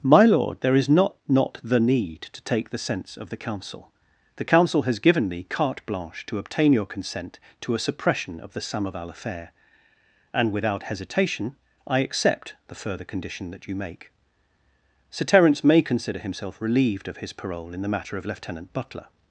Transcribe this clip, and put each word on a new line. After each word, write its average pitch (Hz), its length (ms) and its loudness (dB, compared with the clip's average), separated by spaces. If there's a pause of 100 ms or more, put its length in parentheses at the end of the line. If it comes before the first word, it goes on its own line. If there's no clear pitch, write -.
"My 156 220 8
lord, 123 360 2
there 131 140 4
is 135 140 4
not 170 260 4 (120)
not - 360 0
the 120 160 2
need 113 440 0
to - 180 -18
take 117 300 -4
the 113 80 -8
sense - 380 -8
of 101 120 -14
the 110 80 -10
Council. - 540 -12 (460)
The - 80 -6
Council 165 380 4
has 117 140 -2
given 160 320 2
me 87 140 -6
carte - 420 -4
blanche 92 400 -8
to 104 140 -6
obtain 147 340 2
your 107 140 2
consent 90 500 -10 (240)
to 117 140 -2
a 110 40 -4
suppression - 600 -4
of - 140 -16
the - 80 -8
Samoval 92 500 -6
affair. 85 400 -12 (840)
And 117 180 0
without 101 320 -2
hesitation 123 720 -4 (300)
I 131 140 0
accept - 560 -2 (120)
the - 80 -16
further 92 300 -8
condition 92 460 -8
that 95 160 -16
you 98 80 -6
make. 92 360 -10 (1000)
Sir - 140 -6
Terence 170 380 6
may 156 200 8
consider 113 360 -4
himself 95 420 -8
relieved 113 460 0
of 90 100 -10
his - 160 -10
parole 87 400 -8
in 92 100 -6
the 104 100 -2
matter 101 240 -6
of 90 80 -10
Lieutenant 95 480 -10
Butler." - 320 -8 (240)